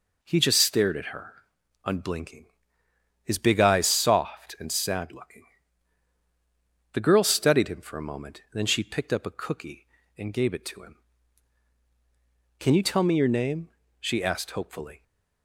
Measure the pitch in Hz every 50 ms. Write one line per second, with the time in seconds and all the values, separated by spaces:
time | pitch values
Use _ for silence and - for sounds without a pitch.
0 | _ _ _ _ _ - - 170 - 135 120 - - - - 117 104 98 80 73
1 | - - - - - - - - _ _ _ _ _ _ _ _ _ - 98 87
2 | 82 95 87 82 80 - - - - _ _ _ _ _ _ _ _ _ _ _
3 | _ _ _ _ _ - 107 - - 117 107 101 104 101 98 92 85 - - -
4 | - 123 110 90 71 - - - - - - - 82 78 - - - - 95 92
5 | 85 82 - - - _ - - - _ _ _ _ _ _ _ _ _ _ _
6 | _ _ _ _ _ _ _ _ _ _ _ _ _ _ _ _ _ _ - 127
7 | 104 151 190 214 202 - - - - 151 151 135 107 - 90 76 - - - 78
8 | 76 76 71 71 71 71 76 - _ _ - 107 107 104 - - 104 - - -
9 | - - 123 107 - 95 _ - - - 156 - - 78 71 - _ _ _ _
10 | _ _ _ - 104 104 101 123 127 120 90 80 _ - - - - - 78 _
11 | _ _ _ _ _ _ _ _ _ _ _ _ _ _ _ _ _ _ _ _
12 | _ _ _ _ _ _ _ _ _ _ _ _ - 135 139 190 196 - - 196
13 | 180 175 165 156 139 127 117 120 123 135 151 165 165 _ _ _ _ _ _ _
14 | - - 123 110 90 92 87 - - - - 104 90 _ - - 76 73 73 _
15 | _ _ _ _ _ _ _ _